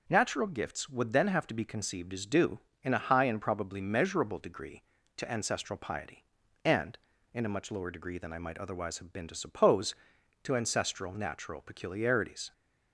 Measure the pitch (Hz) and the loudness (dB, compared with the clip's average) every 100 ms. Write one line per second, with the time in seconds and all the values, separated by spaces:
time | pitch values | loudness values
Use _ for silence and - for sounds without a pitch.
0 | - 180 240 277 214 127 76 - - 127 | 4 4 4 0 -2 0 -4 -4 -6 -2
1 | 120 127 202 180 - 113 104 110 95 92 | 2 4 4 0 -2 -6 -4 -4 -4 -6
2 | 87 95 101 151 160 95 _ _ 139 117 | -6 -8 4 4 4 0 _ _ 0 0
3 | - 131 135 107 - 104 98 98 98 110 | 4 6 6 2 0 0 -2 -4 0 2
4 | 190 190 107 90 90 - 73 - _ _ | 4 2 0 -2 -8 -10 -12 -12 _ _
5 | _ - - 117 - 98 - 98 - 76 | _ -8 -4 -2 0 -2 -2 -6 -4 -6
6 | - - _ _ _ _ 165 120 69 - | -6 -18 _ _ _ _ 2 2 0 -12
7 | _ _ _ 120 113 98 - 104 90 85 | _ _ _ -4 -2 -2 -4 -4 -4 -6
8 | 87 87 87 82 85 82 98 90 85 80 | -8 -8 -8 -6 -6 -6 -8 -4 -4 -6
9 | 87 95 82 - 78 - 208 104 - - | -10 -10 -10 -10 -12 6 6 6 2 -8
10 | - _ _ _ - 123 113 120 95 - | -20 _ _ _ -2 0 2 0 0 -4
11 | 92 101 98 - - 78 - - 92 98 | -8 -4 -4 -6 -10 -10 -12 -10 -8 -2
12 | 117 123 92 - - _ _ _ _ | 2 2 2 -6 -12 _ _ _ _